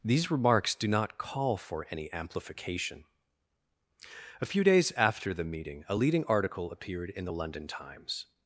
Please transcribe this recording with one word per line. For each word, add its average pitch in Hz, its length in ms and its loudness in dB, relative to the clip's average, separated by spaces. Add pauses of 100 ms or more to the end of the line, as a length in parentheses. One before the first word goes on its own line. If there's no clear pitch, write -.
These 139 280 2
remarks 120 420 4
do 113 140 -2
not 107 320 0
call 135 380 -2
for 78 340 -8
any 78 200 -8
amplification. 82 920 -6 (1400)
A 127 60 -2
few 196 160 0
days 185 300 6
after 110 380 2
the 85 120 -2
meeting 78 440 -6
a 98 80 0
leading 147 320 4
article 98 460 0
appeared 87 380 -6
in 95 160 -8
the 90 80 -4
London 80 360 -6
Times. - 600 -10 (180)